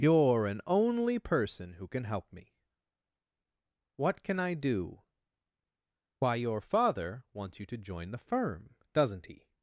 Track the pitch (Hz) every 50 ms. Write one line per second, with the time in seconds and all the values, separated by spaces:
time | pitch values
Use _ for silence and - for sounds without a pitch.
0 | 135 156 165 160 147 131 120 113 107 101 101 107 - - 180 202 220 240 240 233
1 | 233 240 240 233 _ - 175 139 110 - - - 90 90 87 82 95 - - 127
2 | 120 107 107 98 - _ - - - _ _ _ _ _ _ _ _ _ _ _
3 | _ _ _ _ _ _ _ _ _ _ _ _ _ _ _ _ _ _ _ -
4 | 135 175 196 - _ - 190 185 180 180 175 156 139 139 117 98 87 76 69 -
5 | _ _ _ _ _ _ _ _ _ _ _ _ _ _ _ _ _ _ _ _
6 | _ _ _ _ 135 123 117 117 120 117 110 107 - - - 220 247 233 143 98
7 | 85 87 104 127 - _ _ 104 98 90 - - 101 - 120 113 98 101 90 85
8 | 85 92 110 117 _ _ 240 262 247 160 92 80 110 123 _ _ _ _ _ 156
9 | 143 117 98 90 - - - - _ _ _ _